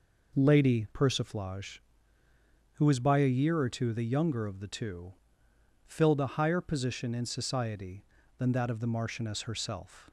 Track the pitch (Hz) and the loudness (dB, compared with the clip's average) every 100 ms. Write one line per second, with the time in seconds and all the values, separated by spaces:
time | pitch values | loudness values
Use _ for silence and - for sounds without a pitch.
0 | _ _ _ 139 135 147 135 117 104 - | _ _ _ 2 6 8 6 2 -2 0
1 | 139 - 117 110 95 95 - - _ _ | 2 2 -4 -6 -8 -8 -12 -16 _ _
2 | _ _ _ _ _ _ _ - 147 131 | _ _ _ _ _ _ _ 2 2 4
3 | 135 143 139 127 151 165 127 - 120 113 | 4 4 4 2 2 0 -2 -2 -2 -2
4 | 117 135 170 120 104 95 101 - 113 87 | -2 0 0 0 -4 -8 -12 -8 -8 -8
5 | 90 - _ _ _ _ _ _ _ - | -14 -18 _ _ _ _ _ _ _ 2
6 | 156 143 135 - 156 175 - 151 127 - | 4 4 0 0 0 0 -2 -2 -2 -4
7 | 123 120 120 - - 131 113 104 95 98 | -4 -4 -4 -6 -4 -2 -4 -6 -10 -12
8 | _ _ _ _ 127 123 120 113 117 113 | _ _ _ _ 0 2 0 -2 -2 -2
9 | 113 - 113 104 - 104 - 98 82 - | -4 -4 -6 -4 -6 -6 -6 -8 -10 -20
10 | - | -20